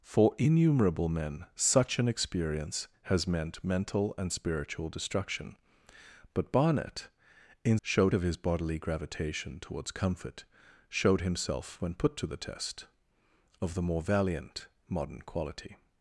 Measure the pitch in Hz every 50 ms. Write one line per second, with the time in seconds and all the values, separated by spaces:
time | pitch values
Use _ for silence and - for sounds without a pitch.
0 | _ - - 113 107 110 - - 123 151 160 165 165 160 147 131 107 90 80 -
1 | 87 82 82 80 78 76 73 78 90 _ _ - - - - 135 123 - - -
2 | 120 120 113 - - - - 90 82 78 76 78 76 78 - - - - _ _
3 | _ - 95 90 - 90 87 82 78 80 - - - 92 92 92 98 - - 104
4 | 101 107 - - 95 87 - - - 87 80 76 73 - - - 82 80 - 78
5 | - - - 98 92 - - - - - - _ _ _ _ _ _ - - -
6 | - - - - - - _ - - - - 123 147 165 156 117 - - - -
7 | - - _ _ _ _ _ - - _ - _ _ 117 113 107 - - - 113
8 | 95 95 104 95 87 87 82 - - 87 85 82 85 80 80 78 - 82 80 80
9 | 80 76 - - 85 78 78 - - - 67 - - - - - 127 - - -
10 | 104 92 90 - - - - - - _ _ _ - - - _ _ _ - -
11 | - 104 95 87 90 92 87 - - - 71 64 - - - - 87 87 85 -
12 | - 147 - - - 80 71 - - - - - - - - - - _ _ _
13 | _ _ _ _ _ _ _ _ _ _ _ _ 101 85 85 95 87 87 82 82
14 | 80 98 101 101 98 95 85 - - - _ - - _ _ _ _ _ 98 80
15 | 71 73 69 - - - - 85 78 71 71 - - - - _ _ _ _ _